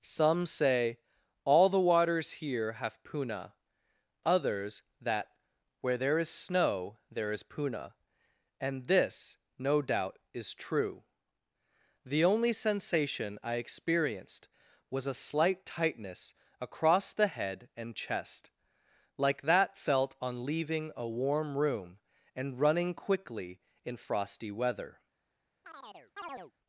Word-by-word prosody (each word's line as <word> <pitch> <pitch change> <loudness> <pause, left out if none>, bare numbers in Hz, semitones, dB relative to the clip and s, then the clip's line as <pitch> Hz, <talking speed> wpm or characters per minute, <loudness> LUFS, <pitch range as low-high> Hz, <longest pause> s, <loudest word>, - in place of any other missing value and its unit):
Some 165 +3 +2
say 125 -7 +3 0.5
"all 160 +7 +8
the 195 0 +3
waters 170 -2 +4
here 120 -7 -2
have 115 0 -7
puna;" 120 - -6 0.7
others 105 - +1 0.2
that - - -2 0.5
"where 125 -1 +1
there 140 +5 +2
is 165 -1 +2
snow 110 - +2
there 105 -1 -3
is 105 - -3
puna;" 140 -5 -6 0.6
and 135 -1 -4
this - - +2 0.2
no 145 +3 +2
doubt - - -2
is - - -2
true. - - -2 1.0
The 150 +5 +1
only 225 +6 +5
sensation 170 - 0
I 120 0 -3
experienced 135 - -1 0.4
was 135 +1 -2
a 135 -1 +3
slight 180 +5 +2
tightness 120 - -3 0.3
across 170 +5 +3
the 210 0 +4
head 120 - -6
and 115 0 -9
chest, - - -4 0.7
like 140 0 +2
that 185 +6 +4
felt 135 -7 +1
on 125 -1 -5
leaving 155 +1 -2
a 120 -1 -6
warm 140 +5 -1
room 105 -11 -1 0.4
and 130 0 -6
running 175 +4 +3
quickly 115 - -4 0.2
in 125 0 -7
frosty 100 0 -4
weather. 125 +3 -3
140 Hz, 115 wpm, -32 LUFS, 115-165 Hz, 1.0 s, all